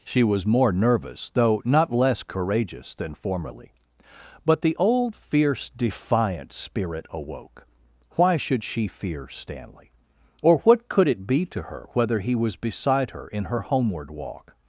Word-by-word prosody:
She 125 - +2
was 100 -4 +1
more 120 +2 +4
nervous, 115 +6 0
though 115 -3 +3
not 150 +4 +4
less 125 +2 +2
courageous 100 +2 -4
than 75 -2 -7
formerly. 90 - -7 0.7
But 160 0 +4
the 160 -1 +2
old, 235 +4 +2
fierce, 150 -2 0
defiant 115 - -2
spirit 85 -3 -6
awoke. - - -11 0.4
Why 175 0 +4
should 130 -5 -1
she 110 -3 -3
fear 80 -10 -8
Stanley, - - -13 0.5
or 165 -1 +7
what 235 +1 +6
could 190 -5 +4
it 95 -4 -1
be 140 +8 +2
to - - -8
her - - -13
whether 115 -2 +1
he 125 +5 -1
was 115 -4 -1
beside 130 +3 -1
her - - -12
in 105 -2 -5
her 120 -3 -3
homeward 105 - -1
walk? 75 -1 -12
120 Hz, 155 wpm, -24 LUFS, 100-140 Hz, 0.7 s, or